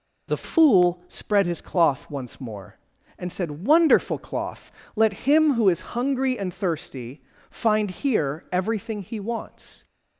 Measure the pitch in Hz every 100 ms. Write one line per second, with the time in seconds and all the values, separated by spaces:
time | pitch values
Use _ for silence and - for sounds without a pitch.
0 | _ _ - 151 - - 320 190 175 170
1 | _ - - 208 175 170 - 190 160 131
2 | - 143 123 - 120 101 101 - _ _
3 | _ - 180 - 165 147 208 330 330 220
4 | - 147 - 131 95 90 - - - -
5 | 220 196 262 311 311 233 208 170 - 233
6 | 269 254 262 254 185 - 185 156 - 135
7 | 117 143 _ _ _ - 226 214 208 -
8 | 277 214 143 151 _ 180 185 220 - 208
9 | 190 214 196 226 101 - - - _ _
10 | _